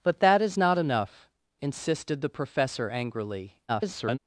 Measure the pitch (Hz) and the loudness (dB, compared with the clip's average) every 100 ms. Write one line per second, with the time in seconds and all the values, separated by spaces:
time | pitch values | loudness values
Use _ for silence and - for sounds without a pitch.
0 | 180 165 190 202 214 185 180 180 156 117 | 0 4 6 6 2 2 2 2 2 0
1 | 98 - _ _ _ _ 143 - - 156 | 0 -8 _ _ _ _ -8 -4 -4 -4
2 | - 147 147 - 139 - 131 - 113 120 | -4 -4 -4 -6 -6 0 -2 0 -4 -4
3 | 123 113 104 98 95 _ - 110 202 - | -4 -6 -6 -8 -10 _ -4 -2 -2 -4
4 | 226 254 | -4 -4